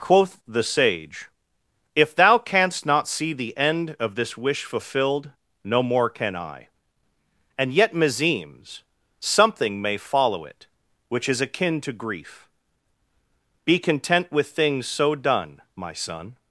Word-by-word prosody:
Quoth 190 +1 +4
the 115 0 -1
Sage: 80 -8 0 0.7
"If 150 0 +4
thou 230 +7 +8
canst 185 -7 +1
not 145 +1 +2
see 155 +1 -3
the 125 -5 -8
end 155 +3 0
of 110 -4 -4
this 120 -1 -4
wish 140 +6 -3
fulfilled, 140 +2 -3 0.3
no 120 +5 +1
more 125 -1 +1
can 105 -5 -5
I. 85 - -12 0.9
And 135 -1 -1
yet, 210 +8 +4
meseems 150 - -1 0.4
something 210 - +3
may 105 0 -2
follow 135 +4 0
it - - -20 0.4
which 120 +2 -3
is 130 -1 +1
akin 155 +4 -2
to 140 0 -7
grief: 110 -8 -11 1.1
be 170 +2 +4
content 175 +1 0
with 145 -1 0
things 145 -4 -1
so 150 0 +1
done, 85 - -2
my - - -11
son." 85 +8 -9
140 Hz, 140 wpm, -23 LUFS, 115-160 Hz, 1.1 s, thou